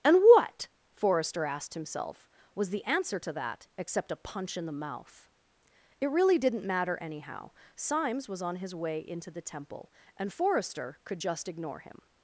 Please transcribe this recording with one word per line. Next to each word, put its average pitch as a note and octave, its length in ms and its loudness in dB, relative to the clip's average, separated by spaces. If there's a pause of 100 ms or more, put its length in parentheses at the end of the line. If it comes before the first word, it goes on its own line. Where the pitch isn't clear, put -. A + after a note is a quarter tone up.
And D#4+ 140 8
what, G4+ 500 8 (260)
Forrester E3+ 520 0
asked C#3+ 280 -6
himself, - 560 -10 (260)
was F#3+ 140 -2
the G3+ 140 -4
answer C4 360 -2
to D#3+ 140 -8
that B2+ 340 -6 (100)
except - 340 -4
a D3+ 40 -2
punch - 420 -10
in E3+ 80 -6
the D#3+ 60 -8
mouth? C#3+ 580 -12 (720)
It C#4 100 -2
really F4+ 280 4
didn't A#3 280 0
matter, F3+ 360 -2
anyhow. D3+ 500 -12 (240)
Symes C#4 520 -4
was F#3 140 -8
on F3 160 -4
his F3+ 160 -8
way D#3+ 320 -4
into E3+ 240 -10
the D#3+ 120 -10
temple, - 500 -12 (240)
and G3 160 -6
Forrester G3 760 -2
could F3+ 160 -10
just E3+ 280 -4
ignore D#3+ 320 -8
him. - 200 -20 (240)